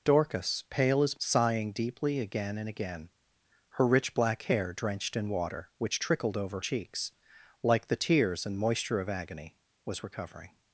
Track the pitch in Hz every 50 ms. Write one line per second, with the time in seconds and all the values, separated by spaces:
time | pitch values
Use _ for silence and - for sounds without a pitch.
0 | _ - 143 151 156 - - 95 92 - - - - _ - - 131 127 135 139
1 | 147 139 - _ - - - 127 120 117 117 113 107 107 104 - 113 120 - -
2 | - 147 143 139 113 101 - 110 101 101 104 107 107 110 104 - 104 92 87 82
3 | 80 85 _ _ _ _ _ _ _ _ _ _ _ _ - - 131 120 127 131
4 | - - _ - 117 113 113 _ - - 127 107 95 90 87 - 117 107 101 95
5 | - - - 117 104 104 104 90 87 82 - 78 - _ _ _ 117 110 - -
6 | - - 170 - - 110 98 107 101 92 101 95 - - 135 117 90 - - -
7 | - - _ _ _ _ - - - - _ _ - 120 117 113 - - 113 -
8 | - - 165 156 117 95 90 - - 107 101 98 107 113 117 - - - 120 101
9 | 92 101 98 92 85 - 90 78 76 78 _ _ _ _ _ _ _ - 95 -
10 | - 101 - - 90 - - 82 85 - _ _ _ _